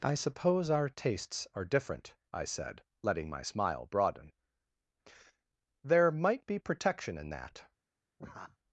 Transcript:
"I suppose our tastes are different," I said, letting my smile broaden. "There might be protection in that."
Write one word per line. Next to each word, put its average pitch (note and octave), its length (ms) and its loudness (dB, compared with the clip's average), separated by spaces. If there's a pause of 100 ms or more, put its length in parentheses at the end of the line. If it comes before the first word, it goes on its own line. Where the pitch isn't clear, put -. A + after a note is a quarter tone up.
"I C#3 120 2
suppose F3 560 0
our D3 180 2
tastes - 640 -4
are G2 100 -4
different," F2 520 -2 (160)
I D#2 140 -4
said, - 380 -8 (200)
letting D#2+ 260 0
my C#2+ 120 -8
smile D2+ 440 -2
broaden. F#2 460 0 (1500)
"There E3+ 260 6
might F3 380 2
be G#3 100 -2
protection - 600 -2
in D2+ 140 -8
that." B1+ 360 -12 (1040)